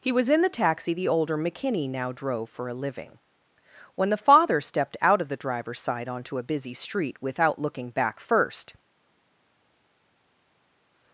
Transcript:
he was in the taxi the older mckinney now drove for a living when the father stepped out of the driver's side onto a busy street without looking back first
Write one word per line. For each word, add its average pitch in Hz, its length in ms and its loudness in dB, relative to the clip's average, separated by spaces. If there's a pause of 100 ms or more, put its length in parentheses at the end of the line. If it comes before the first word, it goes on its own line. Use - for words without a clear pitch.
he 254 100 -2
was 240 180 2
in 311 120 6
the 370 80 2
taxi 170 460 0
the 180 120 -2
older 156 300 0
mckinney 170 500 -2
now 131 240 -4
drove 127 380 -6
for 123 180 -8
a 123 60 -6
living 127 460 -8 (760)
when 190 160 0
the 208 80 2
father 285 420 6
stepped - 400 -2
out 190 220 4
of 147 80 -4
the 139 80 -4
driver's 123 420 -6
side 120 300 -4
onto 123 280 -6
a 123 60 -4
busy 131 300 -4
street - 480 -4
without 151 380 0
looking 131 300 -6
back 117 300 -2
first - 540 0 (2500)